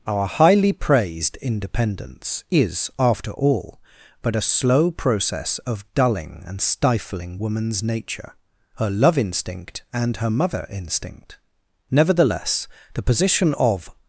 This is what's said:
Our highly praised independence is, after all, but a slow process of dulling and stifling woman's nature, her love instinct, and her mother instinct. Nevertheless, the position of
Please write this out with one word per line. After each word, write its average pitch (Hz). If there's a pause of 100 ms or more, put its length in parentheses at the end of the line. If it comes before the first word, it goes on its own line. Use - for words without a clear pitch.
Our 101
highly 196
praised 92
independence 107
is, 127
after 120
all, - (420)
but 110
a 110
slow 131
process -
of 107
dulling 95
and 95
stifling 92
woman's 110
nature, - (420)
her 107
love 135
instinct, 92
and 120
her 113
mother 120
instinct. - (520)
Nevertheless, 151 (260)
the 113
position 156
of 104 (140)